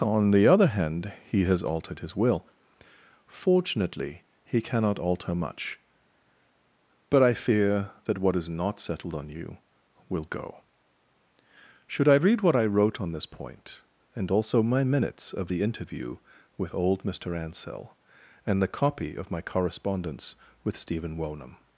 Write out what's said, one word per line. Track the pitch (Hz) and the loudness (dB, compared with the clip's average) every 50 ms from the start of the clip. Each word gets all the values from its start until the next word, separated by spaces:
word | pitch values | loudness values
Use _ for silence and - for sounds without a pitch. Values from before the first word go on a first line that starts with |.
"On | 131 107 107 107 104 101 | 2 2 2 4 4 6
the | 101 101 101 | 6 8 8
other | 123 175 214 202 | 8 8 6 6
hand, | 143 104 98 85 78 80 85 90 104 - - - - | 4 4 0 0 0 -2 -4 -6 -8 -12 -14 -8 -2
he | - 98 90 | 0 2 4
has | 90 95 87 | 4 2 2
altered | - 64 80 82 - - 80 - | 2 -2 -4 -4 -6 -8 -12 -10
his | - 82 - | -10 -8 -2
will. | 87 110 123 104 80 - _ _ _ _ _ _ _ - - - _ - - _ _ _ | 0 2 2 2 0 -4 _ _ _ _ _ _ _ -20 -20 -20 _ -20 -20 _ _ _
Fortunately, | _ - - - 185 185 185 175 - - 110 95 87 - 73 67 71 78 - _ _ _ _ _ | _ -20 -4 2 2 2 4 2 0 -2 -2 -2 -2 -2 -6 -8 -8 -8 -14 _ _ _ _ _
he | _ - 117 | _ -2 -2
cannot | - - 131 113 110 104 101 | 0 0 -2 0 2 0 0
alter | - 87 90 90 - - - 87 | 0 0 -2 -2 -2 -2 -4 -4
much. | 87 82 62 - - - - - _ _ _ _ _ _ _ _ _ _ _ _ _ _ _ _ _ _ _ _ _ _ _ _ _ _ _ | -2 -4 -6 -6 -10 -10 -12 -12 _ _ _ _ _ _ _ _ _ _ _ _ _ _ _ _ _ _ _ _ _ _ _ _ _ _ _
But | - 135 | 4 6
I | 131 123 117 | 6 6 4
fear | - - - 107 107 101 101 101 101 98 101 - _ _ | 2 0 2 4 4 4 2 2 0 -2 -6 -12 _ _
that | - 101 | -4 -2
what | 98 95 95 90 | 2 2 2 2
is | 90 80 82 | 2 -2 -4
not | 82 82 87 98 104 - | -6 -4 -4 -4 -4 -6
settled | - - 82 78 - 85 80 | -8 -8 -8 -8 -6 -8 -8
on | 76 73 76 | -8 -8 -10
you, | 73 80 82 82 82 - _ _ _ _ _ _ _ _ _ _ | -10 -10 -10 -12 -14 -16 _ _ _ _ _ _ _ _ _ _
will | 92 87 - | -4 -4 -4
go. | - - - - - - - _ _ _ _ _ _ _ _ _ _ _ _ _ _ _ _ _ _ _ - - - - _ _ | -6 -8 -8 -8 -12 -14 -16 _ _ _ _ _ _ _ _ _ _ _ _ _ _ _ _ _ _ _ -20 -20 -20 -20 _ _
Should | _ - - 139 147 | _ -4 2 4 6
I | 139 | 6
read | 139 151 196 233 226 | 6 6 4 2 4
what | 208 175 139 | 2 2 2
I | 123 113 | 2 2
wrote | 107 101 104 104 110 - - | 2 4 4 4 4 2 -4
on | 101 85 | -6 -6
this | 82 78 - | -6 -8 -10
point, | _ - - 71 62 - - _ - - - _ _ _ _ _ _ _ | _ -14 -14 -14 -14 -14 -16 _ -20 -20 -20 _ _ _ _ _ _ _
and | 117 98 87 | -6 -2 2
also | 95 107 110 - - 120 | 2 0 2 4 2 2
my | 110 117 123 135 135 | 4 4 2 2 2
minutes | 127 139 143 107 69 - - - - | 2 2 2 0 -2 -4 -8 -12 -10
of | - - 92 | -6 -6 -4
the | 87 92 85 | -2 0 0
interview | 98 113 110 - 85 - 78 71 64 60 62 - _ _ - - _ _ _ | 0 -2 -2 -6 -10 -10 -8 -8 -8 -8 -10 -12 _ _ -20 -20 _ _ _
with | - 95 85 | -8 -6 -4
old | - 95 90 92 98 95 - | -2 0 2 2 2 0 -2
Mister | 95 90 - - 90 85 | -6 -6 -6 -6 -6 -6
Ansell, | 82 82 80 80 - - - - 50 50 - _ _ _ _ _ _ - - - _ _ | -6 -6 -8 -10 -12 -12 -10 -12 -12 -14 -16 _ _ _ _ _ _ -20 -20 -20 _ _
and | - 98 98 | 0 2 2
the | 98 - - | 2 0 0
copy | - 143 147 - - 82 76 - | 0 0 0 0 -2 -8 -8 -6
of | - 90 - | -10 -8 -6
my | 87 82 | -8 -8
correspondence | - - - 95 92 85 - - - 98 98 92 85 82 71 65 - - - _ - - _ _ | -8 -2 -2 0 0 0 -4 -4 -4 -4 -4 -2 -4 -6 -8 -8 -12 -12 -14 _ -20 -20 _ _
with | _ 110 - | _ -6 -6
Stephen | - - - 87 82 80 82 80 | -6 -6 -6 -6 -6 -4 -6 -6
Wonham?" | 80 78 76 76 73 65 64 - _ _ _ _ | -6 -6 -6 -8 -10 -14 -18 -20 _ _ _ _